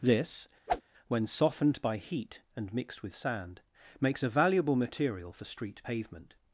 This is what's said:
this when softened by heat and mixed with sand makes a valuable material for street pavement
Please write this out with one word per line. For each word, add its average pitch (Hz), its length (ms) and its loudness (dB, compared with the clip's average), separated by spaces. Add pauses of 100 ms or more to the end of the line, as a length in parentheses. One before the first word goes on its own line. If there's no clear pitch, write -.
this 123 460 2 (600)
when 113 180 0
softened - 560 2
by 113 160 0
heat - 460 -8 (120)
and 104 180 -8
mixed - 280 -6
with 98 140 -10
sand 95 480 -6 (380)
makes 135 220 2
a 131 60 0
valuable 147 480 4
material 117 560 -2
for - 120 -14
street - 380 -10
pavement 110 540 -8 (200)